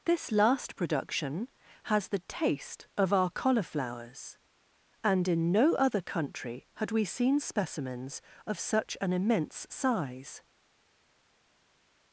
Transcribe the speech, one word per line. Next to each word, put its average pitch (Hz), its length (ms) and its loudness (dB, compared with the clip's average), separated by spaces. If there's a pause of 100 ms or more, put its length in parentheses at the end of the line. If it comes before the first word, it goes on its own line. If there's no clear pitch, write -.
This - 260 2
last 226 440 2
production 156 720 -2 (360)
has 214 240 0
the 190 160 -4
taste - 760 -4
of 190 160 2
our 185 180 2
cauliflowers, 127 1080 -2 (680)
and 185 240 4
in 165 240 2
no 254 220 6
other 254 260 2
country - 760 -6
had 208 140 -4
we 220 140 2
seen 262 340 2
specimens 135 840 -4 (240)
of 208 120 -4
such - 440 0
an 185 100 0
immense 185 560 0
size. 139 760 -4 (1700)